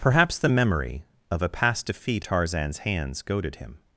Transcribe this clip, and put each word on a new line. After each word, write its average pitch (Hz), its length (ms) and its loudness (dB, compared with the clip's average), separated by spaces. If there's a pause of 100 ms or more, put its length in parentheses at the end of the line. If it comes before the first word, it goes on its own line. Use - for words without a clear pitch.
Perhaps 165 380 4
the 147 100 2
memory 82 560 2 (240)
of 85 140 0
a 87 40 0
past - 380 0
defeat 107 400 -4
Tarzan's 85 580 -2
hands 76 420 -4
goaded 92 340 -4
him. 60 220 -16 (180)